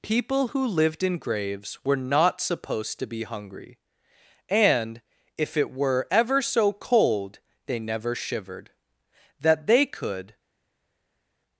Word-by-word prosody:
People 250 +4 0
who 270 0 -1
lived 160 -6 +1
in 180 -2 0
graves 100 -4 -4
were 140 +1 +2
not 140 +7 +2
supposed 110 -10 -3
to - - -4
be 115 0 -7
hungry; 105 -3 -10 0.7
and, 120 - +3 0.4
if 155 +1 -3
it 150 -2 +1
were 130 -1 0
ever 235 +8 +4
so 225 -5 +2
cold, 110 - +1 0.3
they 120 -3 -3
never 110 +2 -3
shivered. 95 -5 -7 0.7
That 160 0 +3
they 250 +6 +6
could 100 - -7
140 Hz, 125 wpm, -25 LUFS, -, 0.7 s, they